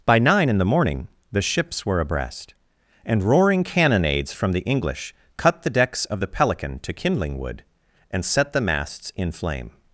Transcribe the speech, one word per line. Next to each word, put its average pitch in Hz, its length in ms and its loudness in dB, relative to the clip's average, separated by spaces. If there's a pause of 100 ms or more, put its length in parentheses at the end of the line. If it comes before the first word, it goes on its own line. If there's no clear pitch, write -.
By 117 140 6
nine 151 320 4
in 107 80 4
the 92 80 4
morning 101 440 0 (220)
the 101 120 0
ships - 420 -4
were 95 140 2
abreast, 73 560 -4 (500)
and - 160 2
roaring 180 420 4
cannonades 90 720 2
from 98 180 -2
the 90 100 0
English 107 520 -4 (240)
cut - 240 2
the - 80 -2
decks 123 360 0
of 95 160 -4
the 95 80 -2
Pelican 85 520 -2
to - 140 -10
kindling 87 440 -4
wood 64 260 -10 (460)
and 92 140 -2
set 143 300 -2
the 143 80 0
masts 76 520 -4
in 90 160 -2
flame. 69 420 -6 (220)